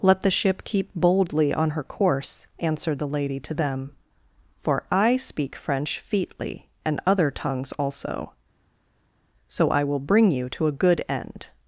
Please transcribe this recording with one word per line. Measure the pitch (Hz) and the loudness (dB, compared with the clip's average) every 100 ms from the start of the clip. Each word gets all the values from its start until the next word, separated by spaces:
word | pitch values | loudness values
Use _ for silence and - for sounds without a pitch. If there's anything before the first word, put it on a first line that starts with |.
"Let | 190 190 | 4 4
the | 196 | 2
ship | - 190 190 | 2 0 -2
keep | - 196 190 | -2 -2 -2
boldly | 165 175 190 180 151 147 | 2 4 4 2 2 2
on | - 156 | 2 0
her | 151 | -2
course," | - - 190 139 - - - - | -8 0 2 2 -2 -8 -10 -6
answered | 160 156 - 139 | -4 -2 -2 -2
the | 143 | -2
lady | 147 143 135 | -2 -2 -4
to | - | -6
them, | 151 147 135 135 - _ _ _ _ _ | -4 -2 -4 -8 -14 _ _ _ _ _
"for | _ - 139 _ | _ -2 -2 _
I | 185 220 | 2 2
speak | 254 - - 135 | 2 -2 -4 -6
French | - - 139 151 - | -6 -4 -2 -2 -6
featly | - 202 - - - - _ _ | -2 -2 -2 -6 -10 -10 _ _
and | - 151 | -4 0
other | - 196 147 | 0 2 0
tongues | - 143 131 135 | 0 -4 -4 -6
also, | - 139 - - - - _ _ _ _ _ _ _ _ _ _ _ _ | -4 -6 -4 -6 -6 -8 _ _ _ _ _ _ _ _ _ _ _ _
so | - 170 | 0 2
I | 143 | 2
will | 143 143 | 0 -2
bring | 139 214 220 | 2 4 4
you | 131 127 | 2 -4
to | - 156 | -2 -2
a | 139 | 2
good | 180 170 - | 2 2 0
end." | 135 - - - _ | -4 -6 -14 -16 _